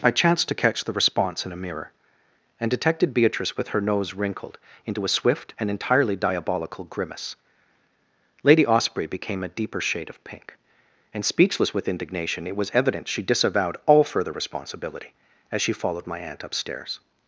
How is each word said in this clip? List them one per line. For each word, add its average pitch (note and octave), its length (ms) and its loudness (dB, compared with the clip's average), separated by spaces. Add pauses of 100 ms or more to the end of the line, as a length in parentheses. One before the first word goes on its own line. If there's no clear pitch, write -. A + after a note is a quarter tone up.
I B2 60 6
chanced E3+ 380 2
to - 80 -2
catch - 300 0
the G#2+ 80 -4
response F#2 520 0
in F#2+ 60 -6
a F2 60 -8
mirror E2+ 340 -6 (680)
and A2+ 120 0
detected D3+ 420 2
Beatrice A2 420 2
with - 120 -4
her G#2+ 140 0
nose G2+ 340 0
wrinkled G2 420 -4 (300)
into G2+ 180 -2
a F#2 100 0
swift - 440 0
and G#2 100 0
entirely G#2+ 460 2
diabolical F2+ 680 -2
grimace. E2 500 -8 (1080)
Lady D#3 220 10
Osprey G#2+ 400 2
became F#2 380 -6
a F2+ 60 -6
deeper G2 300 -4
shade E2+ 300 -4
of - 140 -18
pink - 320 -16 (580)
and G#2+ 100 -4
speechless - 520 2
with G2+ 120 -2
indignation, F2+ 600 -4
it G2 100 -6
was G2+ 160 -2
evident A#2+ 340 0
she - 140 -4
disavowed F#2+ 640 0
all D3+ 180 8
further F2+ 280 -2
responsibility, D2+ 840 -8 (380)
as A2 100 -2
she A2+ 120 0
followed F2 340 -4
my F2 120 -6
aunt D#2+ 240 -10
upstairs. - 560 -8 (280)